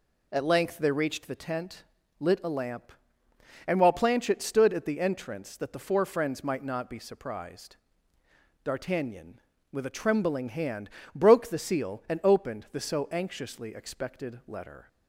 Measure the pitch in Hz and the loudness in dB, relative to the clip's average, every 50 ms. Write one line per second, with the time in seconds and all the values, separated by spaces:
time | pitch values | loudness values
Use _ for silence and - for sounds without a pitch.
0 | _ _ _ _ _ _ - 139 135 156 170 170 170 165 - - 151 147 139 147 | _ _ _ _ _ _ -4 -2 2 4 4 4 2 0 -4 0 0 0 2 2
1 | 156 156 151 - - - 131 _ - - 160 160 175 185 - - - _ _ _ | 0 0 -2 -6 -8 -10 -12 _ -8 -6 -6 -6 -6 -10 -16 -20 -20 _ _ _
2 | _ _ _ _ 143 165 196 190 - 170 151 135 127 123 120 117 _ - - _ | _ _ _ _ 2 2 2 2 0 -4 -4 -4 -4 -6 -8 -10 _ -18 -20 _
3 | _ _ _ _ _ _ _ _ - - - - - - 175 190 185 180 175 - | _ _ _ _ _ _ _ _ -20 -20 -20 -12 -4 -2 4 6 6 6 6 6
4 | 233 233 240 240 233 - 196 - - - - 220 220 214 180 170 - - 147 147 | 0 2 2 0 0 0 -2 -2 -2 2 6 6 6 6 6 2 -4 -4 -2 0
5 | 175 196 185 - - - 110 98 95 - - - 151 - - 131 - - 190 196 | 0 0 0 -2 -6 -10 -10 -10 -10 -16 -10 -10 -10 -10 -10 -14 -4 0 2 2
6 | 190 180 - 175 156 139 131 - - 139 135 131 143 135 127 123 123 - 123 110 | 2 0 0 -2 0 0 -2 -4 -4 -4 -4 -4 -4 -6 -6 -6 -6 -8 -12 -14
7 | - - 117 _ - 135 110 95 87 87 87 - - - - _ _ _ _ _ | -12 -14 -18 _ -10 -8 -8 -8 -8 -12 -14 -18 -20 -20 -20 _ _ _ _ _
8 | _ _ _ _ _ _ _ _ _ _ _ _ _ 147 135 131 - 185 185 170 | _ _ _ _ _ _ _ _ _ _ _ _ _ -4 -4 -4 -2 -2 -2 -2
9 | 143 120 104 90 78 85 123 - _ _ _ _ _ _ - 139 131 131 - - | -2 -4 -8 -12 -16 -18 -20 -20 _ _ _ _ _ _ -8 -6 -6 -6 -10 -2
10 | - 220 220 220 185 170 147 131 127 120 - 156 165 139 110 104 104 - - - | 0 2 2 4 2 0 0 0 -4 -6 -6 -4 -4 -4 -4 -8 -10 -14 -16 -20
11 | - - _ 147 170 208 233 233 - - 170 151 - - 190 151 117 92 101 113 | -20 -16 _ 6 10 10 10 10 8 -6 -6 -6 -2 -2 -2 -2 -2 -4 -6 -10
12 | _ - 165 165 - 196 196 190 - 123 110 104 104 - - 143 - - 165 147 | _ -6 -4 2 6 6 6 6 4 -4 -8 -8 -12 -10 -10 -8 -6 -4 -4 -4
13 | 139 - 165 170 185 180 - - 139 - - - 117 110 - 104 - - - _ | -4 -2 -4 -6 -4 -6 -8 -10 -10 -10 -10 -12 -12 -12 -12 -12 -14 -16 -8 _
14 | 131 123 - - 143 123 117 123 _ - 107 95 87 - 73 67 - _ _ _ | -8 -8 -8 -10 -12 -12 -12 -14 _ -12 -12 -12 -10 -12 -16 -20 -20 _ _ _
15 | _ | _